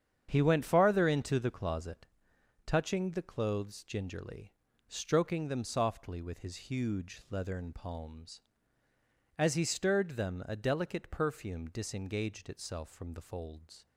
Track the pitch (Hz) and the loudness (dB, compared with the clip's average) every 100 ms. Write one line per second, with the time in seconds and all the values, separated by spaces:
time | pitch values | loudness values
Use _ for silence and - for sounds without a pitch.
0 | _ _ - 139 143 156 - 165 202 196 | _ _ 2 4 6 6 6 8 8 8
1 | 165 147 - 135 120 - 95 80 85 82 | 4 4 2 2 2 0 -2 -2 -4 -12
2 | - _ _ _ _ _ - 160 156 190 | -16 _ _ _ _ _ 0 2 2 -2
3 | 185 175 - - 107 104 101 - - 107 | 0 -4 -6 -2 0 0 -2 -10 -6 -4
4 | 95 90 95 - 101 _ _ _ _ - | -4 -6 -10 -12 -16 _ _ _ _ -12
5 | - 156 170 165 151 131 113 127 113 - | 2 4 4 -2 -2 -2 -2 2 2 0
6 | - 87 87 85 92 87 - 131 117 98 | -8 -6 -6 -8 -8 -10 -6 -2 0 -2
7 | 87 - - 98 92 92 87 - 90 85 | -4 -14 -6 -4 -2 -4 -6 -8 -8 -8
8 | 80 80 82 - _ _ _ _ _ _ | -8 -12 -16 -18 _ _ _ _ _ _
9 | _ _ _ - 156 147 160 - 190 196 | _ _ _ 0 2 2 -2 0 2 2
10 | 185 120 95 90 - 107 131 156 175 175 | 2 -2 -2 -2 -6 -2 0 0 -2 -6
11 | - - 156 - 104 85 82 113 104 101 | -8 -2 -2 -2 -8 -6 -6 -6 -6 -6
12 | 95 104 110 98 - - - 85 78 - | -4 -2 -2 -6 -14 -12 -8 -8 -8 -10
13 | 87 85 - 90 80 78 80 - _ | -10 -10 -8 -10 -8 -12 -18 -20 _